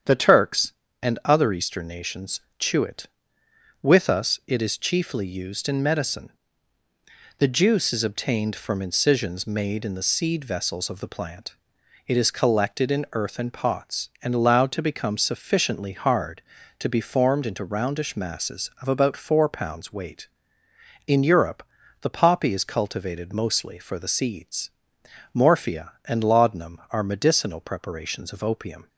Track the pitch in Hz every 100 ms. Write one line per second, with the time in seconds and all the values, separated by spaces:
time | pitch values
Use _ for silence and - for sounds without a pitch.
0 | - 135 - 147 98 - - _ _ _
1 | 123 117 - 156 127 90 - - 85 87
2 | 87 90 95 - _ _ - 160 101 -
3 | - _ _ _ _ _ _ _ 135 180
4 | - 95 113 - - 127 110 - - 180
5 | 165 117 95 92 92 101 - 139 143 156
6 | 131 - - _ _ _ _ _ _ _
7 | _ - - _ 139 123 196 220 - 113
8 | 110 - - 113 107 101 - 101 92 -
9 | - 131 123 90 110 104 101 104 110 92
10 | - - 165 165 131 90 - 90 - 95
11 | - - 85 90 - _ _ _ _ _
12 | - 123 113 - 127 107 101 - 127 143
13 | - 113 104 - 120 - 123 92 - -
14 | - _ 123 123 117 120 131 - 156 -
15 | 110 107 - 117 - 185 - 113 101 92
16 | 143 117 78 82 _ - - _ 131 117
17 | - 135 127 131 107 95 92 104 127 147
18 | 147 107 90 80 - - - _ 127 135
19 | 139 - - 156 151 - 82 80 - 104
20 | 85 - - _ _ _ _ _ - -
21 | - 139 139 175 85 - - _ _ _
22 | 139 - 170 175 131 98 - - 104 98
23 | 92 85 87 98 113 - - 87 - 90
24 | 92 - 127 92 - - - _ _ _
25 | - - - 123 135 170 - 80 80 _
26 | - 113 110 113 117 98 82 85 - 113
27 | 98 101 151 - 104 80 - 92 - 80
28 | 78 - 92 98 110 113 95 80 -